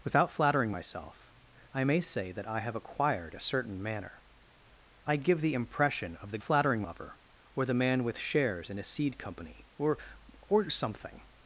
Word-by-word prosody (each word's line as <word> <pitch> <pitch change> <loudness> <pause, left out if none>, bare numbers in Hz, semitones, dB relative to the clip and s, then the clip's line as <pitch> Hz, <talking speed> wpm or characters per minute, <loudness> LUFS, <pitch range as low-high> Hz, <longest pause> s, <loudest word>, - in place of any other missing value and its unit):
Without 175 - +4
flattering 145 -7 +3
myself 100 - -7 0.4
I 135 0 +1
may 145 +5 +4
say 100 - -2
that 100 +3 -9
I 110 0 -2
have 115 +1 -5
acquired 115 - -1
a - - -13
certain 110 -8 0
manner; 105 -3 -7 0.8
I 150 0 +3
give 160 +3 +3
the 160 -2 +2
impression 120 - 0
of 100 +3 -14
the 110 - -4
flattering 140 -5 +3
lover, 100 - -11 0.3
or 135 - 0
the 125 -1 +2
man 130 0 +4
with 115 -2 -3
shares 110 - +1
in 100 0 -7
a - - -8
seed 145 -4 +1
company, 85 - -13
or 150 0 +1 0.4
or 205 -3 +3
something. 110 -7 -1
125 Hz, 175 wpm, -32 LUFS, 105-145 Hz, 0.8 s, Without